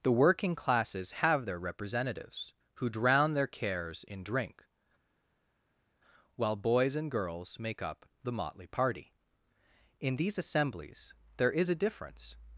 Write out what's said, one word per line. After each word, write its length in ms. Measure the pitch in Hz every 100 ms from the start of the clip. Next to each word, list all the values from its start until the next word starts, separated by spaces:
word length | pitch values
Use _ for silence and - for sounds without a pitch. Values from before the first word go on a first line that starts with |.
The 80 | 135
working 440 | 117 151 180 185
classes 560 | 170 - 120 110 98 92
have 340 | - 165 151
their 140 | 110 87
representatives, 960 | 87 - 101 120 131 95 - - - _ _
who 140 | - 123
drown 440 | 110 123 139 151
their 120 | 147
cares 580 | 135 - 107 90 85 80 -
in 160 | 98
drink, 400 | 92 127 101 - _ _ _ _ _ _ _ _ _ _ _ _ _ _ _ _ _ -
while 200 | 110 107
boys 400 | 113 123 135 143
and 160 | 156
girls 480 | 120 90 85 90 -
make 220 | 113 110
up 240 | 87 78 - _
the 80 | 123
motley 360 | 117 78 - 87
party. 440 | - 131 92 - _ _ _ _ _ _ _ _ _
In 160 | 135 131
these 220 | 180 196
assemblies 760 | - 151 147 85 73 - - - - -
there 160 | 123
is 160 | 151 180
a 80 | 170
difference. 600 | 202 - 73 - - - -